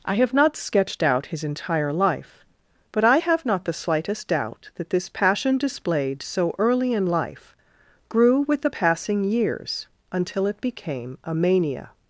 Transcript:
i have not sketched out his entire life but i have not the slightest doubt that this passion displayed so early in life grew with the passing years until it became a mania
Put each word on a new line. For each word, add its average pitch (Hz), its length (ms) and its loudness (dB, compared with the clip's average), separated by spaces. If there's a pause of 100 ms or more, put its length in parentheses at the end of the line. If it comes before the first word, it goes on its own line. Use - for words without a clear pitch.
i 196 100 -2
have 247 180 2
not 294 240 4
sketched - 460 0
out 139 240 2
his 151 160 -6
entire 147 500 -2
life 170 500 -2 (480)
but 214 120 0
i 240 140 6
have 330 300 0
not 208 200 0
the 165 80 -2
slightest 165 560 -4
doubt 123 460 -4
that - 140 -10
this 180 200 0
passion 214 480 0
displayed 147 680 -2
so 170 340 -2
early 247 360 2
in 202 120 0
life 170 500 -4 (520)
grew 240 340 4
with 285 220 0
the 294 80 0
passing 196 560 0
years 202 640 -2 (240)
until 190 340 -2
it 208 140 -4
became 135 640 -6
a 160 100 -6
mania 170 560 0 (200)